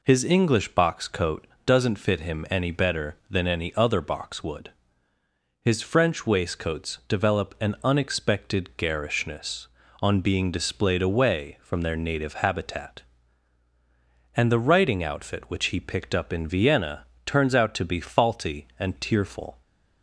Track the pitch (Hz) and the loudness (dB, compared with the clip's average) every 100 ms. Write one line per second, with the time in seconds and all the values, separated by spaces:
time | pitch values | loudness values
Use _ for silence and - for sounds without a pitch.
0 | - 131 127 180 180 117 - - 85 - | 4 4 4 2 4 2 2 2 2 0
1 | - - 82 78 _ _ - 127 123 101 | -12 -4 -4 -4 _ _ 2 2 2 -2
2 | - 87 82 80 82 95 87 82 92 80 | 0 -2 -2 -6 -2 -2 -2 0 0 0
3 | 76 - _ 98 90 85 85 - 117 101 | -6 -10 _ -2 0 -2 -2 0 2 2
4 | 73 71 - - 82 71 - _ _ _ | -2 -6 -8 -10 -10 -10 -14 _ _ _
5 | _ _ _ _ _ _ 120 110 - 165 | _ _ _ _ _ _ 0 0 0 2
6 | 165 160 - 98 85 - 85 76 - - | 2 0 0 2 0 -6 -6 -6 -8 -14
7 | _ 104 107 104 98 - 104 - 127 143 | _ 0 2 2 -2 -2 -4 0 0 0
8 | 131 - - 101 - 98 87 - 82 78 | -2 -4 0 -2 0 -4 -4 -6 -4 -2
9 | 73 - - 76 - - - _ _ - | -4 -6 -6 -10 -10 -12 -14 _ _ -2
10 | 101 101 92 95 92 85 - - 98 92 | 2 2 2 0 0 -2 -6 0 0 2
11 | 92 107 127 82 71 - _ 90 85 80 | 0 2 2 0 -6 -16 _ -2 -2 -2
12 | 82 80 76 - 101 90 - 76 71 - | -2 -4 -6 -2 -2 -2 -8 -10 -12 -18
13 | _ _ _ _ _ _ _ _ _ _ | _ _ _ _ _ _ _ _ _ _
14 | _ _ _ - 120 117 120 175 185 95 | _ _ _ 0 2 4 4 4 4 0
15 | 80 73 - 85 - 85 - 90 - 95 | -2 -6 -8 -10 -8 -6 -2 -4 -4 -6
16 | - 92 - 85 80 90 120 147 78 73 | -2 -4 -2 -6 -2 2 4 2 -2 -8
17 | - _ - 143 135 127 110 - 87 87 | -16 _ -2 0 4 2 2 -2 -4 -4
18 | - - 117 - 85 73 - - 95 - | 0 2 2 0 -8 -8 -14 -6 -6 -4
19 | - 107 95 - - - _ _ _ _ | 0 0 0 -6 -14 -16 _ _ _ _